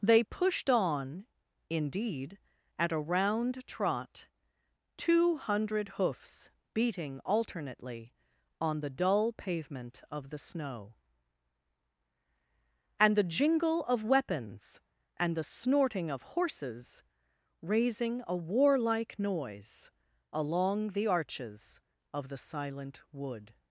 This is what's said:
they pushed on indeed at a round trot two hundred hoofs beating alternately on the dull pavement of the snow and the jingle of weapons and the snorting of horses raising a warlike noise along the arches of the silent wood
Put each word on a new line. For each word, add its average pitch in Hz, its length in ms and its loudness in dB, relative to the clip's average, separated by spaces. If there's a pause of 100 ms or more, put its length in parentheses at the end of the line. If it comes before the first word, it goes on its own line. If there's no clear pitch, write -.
they 226 200 8
pushed - 440 0
on 170 600 2 (420)
indeed 165 720 -2 (400)
at 165 120 2
a 160 80 0
round 208 680 0
trot 139 640 -4 (680)
two 339 400 4
hundred 208 520 0
hoofs - 600 -2 (240)
beating 175 500 -2
alternately 135 880 -4 (480)
on 156 200 2
the 143 100 -4
dull 190 420 2
pavement 147 760 -6
of 139 220 -6
the 147 80 -6
snow 123 560 -8 (2000)
and 214 160 8
the 202 140 4
jingle 320 540 2
of 240 200 0
weapons 151 800 -2 (360)
and 170 200 0
the 160 60 -2
snorting 247 680 0
of - 240 -6
horses 135 720 -4 (580)
raising 233 680 0
a 180 80 0
warlike 226 840 2
noise 139 720 -4 (420)
along 185 560 0
the 196 160 -2
arches 147 720 -2 (320)
of 139 180 -6
the 135 80 -6
silent 139 720 -6
wood 123 420 -8 (160)